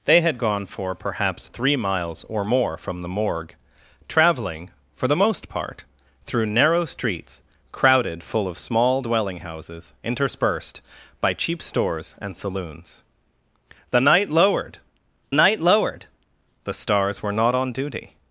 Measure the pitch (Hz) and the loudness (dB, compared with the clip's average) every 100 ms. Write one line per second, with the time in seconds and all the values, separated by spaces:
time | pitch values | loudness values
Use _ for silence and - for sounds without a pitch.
0 | - 170 165 127 117 101 98 - 95 92 | 6 6 4 0 0 0 -4 -6 -6 -4
1 | 101 90 98 90 - - 131 143 101 95 | -6 -2 -2 -2 -12 -2 0 0 0 -2
2 | 85 82 - 107 101 127 101 80 - 87 | -2 -6 -4 -4 0 2 0 -2 -6 -6
3 | 87 95 107 85 78 - _ _ _ _ | -4 -2 -2 -2 -8 -18 _ _ _ _
4 | - - 165 147 98 80 87 _ _ _ | -4 2 2 2 -4 -6 -12 _ _ _
5 | 127 156 214 196 - 87 - - - _ | 0 2 2 0 -6 -6 -6 -10 -20 _
6 | _ _ - 120 110 110 147 170 165 - | _ _ -4 -2 0 2 4 2 -2 -4
7 | 123 87 - - _ _ _ - 131 131 | -4 -4 -10 -20 _ _ _ 2 4 4
8 | 95 85 - 113 95 82 - 113 123 135 | 2 -6 -2 -2 -2 -4 -2 2 2 0
9 | 117 117 101 87 87 80 80 85 - _ | 0 0 0 -6 -10 -10 -10 -14 -14 _
10 | - - 139 - 110 82 - - _ - | -6 -2 -2 0 0 0 -6 -12 _ -20
11 | - _ 101 - - 170 - 131 98 82 | -20 _ 0 0 -4 -4 -2 0 0 -2
12 | - - 101 92 101 95 85 78 80 - | -6 -10 -8 -6 -4 -4 -6 -10 -16 -18
13 | _ _ _ _ _ _ _ - _ 123 | _ _ _ _ _ _ _ -20 _ 2
14 | 135 175 202 156 196 160 80 - _ _ | 4 4 2 2 4 2 -4 -14 _ _
15 | _ _ _ 143 170 208 170 214 147 80 | _ _ _ 4 4 4 4 4 2 -4
16 | - _ _ _ _ _ - - - 104 | -18 _ _ _ _ _ -6 -4 2 2
17 | 98 101 104 104 117 127 131 120 143 113 | 2 0 -2 2 2 2 -2 -4 -6 -8
18 | - _ _ | -12 _ _